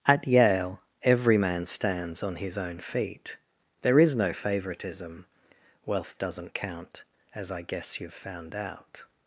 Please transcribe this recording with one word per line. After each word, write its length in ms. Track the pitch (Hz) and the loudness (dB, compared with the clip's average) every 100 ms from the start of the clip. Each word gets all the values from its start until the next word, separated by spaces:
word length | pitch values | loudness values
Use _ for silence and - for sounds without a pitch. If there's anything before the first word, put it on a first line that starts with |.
| - | 6
"At 200 | 143 143 | 4 6
Yale 540 | 123 113 92 90 95 _ _ | 6 6 4 -2 -8 _ _
every 340 | 127 123 120 107 | 2 4 6 6
man 300 | 95 87 87 | 4 0 -4
stands 560 | - 107 90 87 82 | -4 -2 -2 -6 -6
on 140 | 101 85 | -8 -6
his 200 | 95 95 | -6 -6
own 240 | 90 85 | -8 -10
feet. 560 | - 131 101 - - - _ _ _ _ | -6 -4 -4 -8 -16 -16 _ _ _ _
There 180 | 127 135 | 4 6
is 160 | 165 127 | 6 4
no 160 | 95 | 0
favoritism. 960 | - 104 101 92 85 98 85 87 82 - _ _ _ _ _ - | -2 -4 -4 -4 -8 -8 -8 -12 -14 -20 _ _ _ _ _ -4
Wealth 280 | 98 - - | -4 -4 -6
doesn't 360 | 92 87 87 | -6 -6 -10
count, 500 | - 98 85 85 - - _ _ | -8 -8 -8 -12 -18 -20 _ _
as 180 | 110 92 | -12 -8
I 100 | 90 | -8
guess 380 | 85 90 - - | -6 -8 -8 -10
you've 140 | 87 | -12
found 400 | - 98 87 82 | -12 -12 -12 -10
out. 480 | 104 98 - _ - - _ | -8 -8 -10 _ -20 -20 _